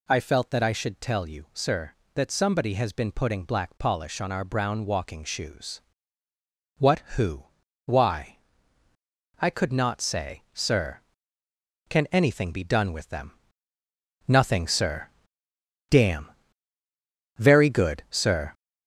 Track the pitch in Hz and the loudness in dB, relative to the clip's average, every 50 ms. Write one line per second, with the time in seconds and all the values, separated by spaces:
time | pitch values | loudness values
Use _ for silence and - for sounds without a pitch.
0 | _ - 135 127 - - 143 127 123 _ - 123 110 110 113 - - 120 95 _ | _ 2 0 0 2 0 0 0 0 _ -2 0 0 0 -2 -2 -6 -8 -8 _
1 | - - 117 101 87 78 78 73 73 _ _ - - - 113 87 78 69 _ _ | -6 -4 -2 -2 -4 -6 -12 -14 -16 _ _ -8 -4 -2 -2 -4 -4 -10 _ _
2 | _ _ _ 156 135 - - - 196 202 196 170 120 110 98 98 123 107 - - | _ _ _ -4 -4 -2 -2 0 0 2 2 0 0 -2 -2 -2 -4 -4 -2 -4
3 | 120 104 - - 135 117 107 95 87 - 117 101 90 - _ _ - 123 101 82 | -4 -4 -2 -2 -2 -2 -2 -4 -4 -4 -4 -4 -4 -6 _ _ -2 -2 -2 -2
4 | 78 71 - - 104 95 95 95 98 92 117 110 101 101 104 110 107 98 104 95 | -4 -10 -8 -8 -6 -6 -4 -6 -6 -4 -2 -2 -2 -2 -2 -4 -2 -2 -2 -2
5 | 87 - 85 80 78 - - - 82 71 - - - - - - _ _ _ _ | -2 -6 -12 -12 -8 -8 -8 -8 -8 -12 -14 -14 -14 -14 -14 -14 _ _ _ _
6 | _ _ _ _ _ _ _ _ _ _ _ _ _ _ _ _ 135 135 156 - | _ _ _ _ _ _ _ _ _ _ _ _ _ _ _ _ 4 4 4 4
7 | - - - - 113 87 76 67 - _ _ _ _ _ _ _ _ - 117 131 | -2 -8 -2 -2 -2 -2 -2 -8 -14 _ _ _ _ _ _ _ _ 0 2 4
8 | 123 110 82 76 71 - - _ _ _ _ _ _ _ _ _ _ _ _ _ | 4 2 0 -4 -10 -16 -20 _ _ _ _ _ _ _ _ _ _ _ _ _
9 | _ _ _ _ _ _ _ _ - 180 - - 190 123 131 127 127 123 - - | _ _ _ _ _ _ _ _ -4 -4 0 -2 -2 0 0 0 0 0 -2 -4
10 | - - - 87 73 69 - - _ _ _ - - - 120 98 80 67 - - | -6 -4 -4 -4 -6 -8 -12 -16 _ _ _ -6 -2 0 0 0 0 -4 -10 -14
11 | _ _ _ _ _ _ _ _ _ _ _ _ _ _ _ _ _ _ - 160 | _ _ _ _ _ _ _ _ _ _ _ _ _ _ _ _ _ _ 0 0
12 | 147 - - 185 175 127 - - 95 87 80 95 87 - 123 110 104 95 80 80 | 0 2 2 2 2 2 0 -2 -6 -4 -4 -8 -2 0 0 0 0 0 -4 -8
13 | - _ - 76 67 73 _ _ _ _ _ _ _ _ _ _ _ _ _ _ | -10 _ -12 -12 -12 -14 _ _ _ _ _ _ _ _ _ _ _ _ _ _
14 | _ _ _ _ _ - 127 131 127 - 120 90 82 - - - 107 80 73 76 | _ _ _ _ _ 4 4 4 4 4 0 -2 0 -2 0 0 0 -2 -4 -8
15 | - - _ _ _ _ _ _ _ _ _ _ _ _ _ _ _ _ - 139 | -12 -16 _ _ _ _ _ _ _ _ _ _ _ _ _ _ _ _ 6 6
16 | 113 95 85 76 73 - - _ _ _ _ _ _ _ _ _ _ _ _ _ | 6 4 0 -4 -10 -14 -20 _ _ _ _ _ _ _ _ _ _ _ _ _
17 | _ _ _ _ _ _ _ - 110 139 143 147 147 151 117 - 92 80 73 - | _ _ _ _ _ _ _ 4 6 8 8 8 6 4 4 2 2 2 0 -6
18 | - _ - - - 113 90 78 73 - - _ _ _ _ _ _ | -10 _ -6 -2 0 0 0 0 -2 -8 -12 _ _ _ _ _ _